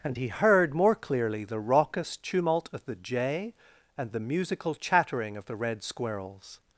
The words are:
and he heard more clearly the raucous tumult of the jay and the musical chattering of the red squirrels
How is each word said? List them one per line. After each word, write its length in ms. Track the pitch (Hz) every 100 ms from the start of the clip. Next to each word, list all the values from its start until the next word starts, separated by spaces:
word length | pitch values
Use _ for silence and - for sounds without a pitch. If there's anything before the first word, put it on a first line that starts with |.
and 140 | 151
he 140 | 123 127
heard 440 | - 220 196 170
more 220 | 147 202
clearly 480 | 226 - 131 113 107
the 160 | 101 110
raucous 580 | 107 135 151 190 160 -
tumult 520 | - 180 170 165 160
of 120 | -
the 100 | -
jay 580 | 95 95 123 127 156 220 - - _ _ -
and 140 | 117
the 80 | 113
musical 560 | 110 165 180 175 165
chattering 640 | 147 - 180 156 127 107 104
of 100 | -
the 80 | 107
red 260 | 117 110
squirrels 760 | - - 120 104 95 98 - - _